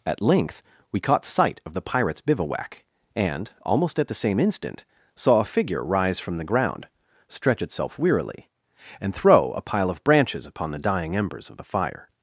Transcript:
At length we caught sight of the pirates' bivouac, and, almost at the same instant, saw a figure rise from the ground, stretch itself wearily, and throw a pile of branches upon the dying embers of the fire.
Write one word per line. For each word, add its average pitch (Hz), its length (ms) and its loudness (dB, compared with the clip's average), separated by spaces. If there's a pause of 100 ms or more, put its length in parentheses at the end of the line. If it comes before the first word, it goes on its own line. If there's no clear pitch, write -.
At - 160 -4
length 120 420 0 (280)
we 104 80 -2
caught - 260 0
sight - 400 0
of 78 80 -14
the 90 80 -4
pirates' 107 400 -2
bivouac, 87 640 -4 (320)
and, 92 360 -2 (120)
almost 151 360 0
at 147 80 -2
the - 60 -6
same 104 260 0
instant, - 460 -2 (300)
saw 117 240 4
a 110 60 0
figure 95 380 -2
rise 92 360 0
from 87 180 -6
the 82 60 -4
ground, 107 440 -2 (400)
stretch - 360 -2
itself 73 380 -4
wearily, 107 500 -2 (500)
and 98 140 -4
throw 107 380 6
a - 100 -6
pile 98 280 0
of 87 140 -6
branches 139 440 4
upon - 240 -6
the 73 80 -6
dying 87 360 -2
embers - 340 -4
of - 80 -18
the - 60 -16
fire. - 460 -6 (140)